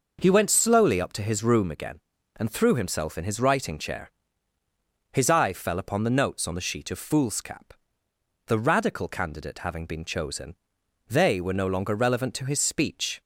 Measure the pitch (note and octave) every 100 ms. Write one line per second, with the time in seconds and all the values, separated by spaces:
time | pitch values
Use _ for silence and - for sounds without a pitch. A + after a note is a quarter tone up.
0 | _ - F3+ G3 G#3 - A3+ A#3 G3 F#2
1 | E2+ - G#2 G#2+ A2+ A#2 F#2 D2 - D2
2 | _ _ _ - A2 - A#3 D3+ F2+ -
3 | D#2 - F#2+ G2+ B2+ C#3 - D#2 - B1
4 | - _ _ _ _ _ _ _ _ _
5 | _ - B2+ E3 A2 F2+ - F2 - G2+
6 | A2+ C3 A2+ - - F2 - D#2 - F#2
7 | - D3+ A#2+ - - - _ - _ _
8 | _ _ _ _ - A2 B2 F#3+ G#3 -
9 | F2 - F2 D2+ C#2+ - F2 E2 E2 D#2+
10 | E2 F2+ D2 - C2 - _ _ _ _
11 | _ B2 F#3 F#2+ F2 F#2+ F#2+ F#2 G2 G#2
12 | B2 B2 B2+ - C3 C#3+ - - C3 -
13 | - -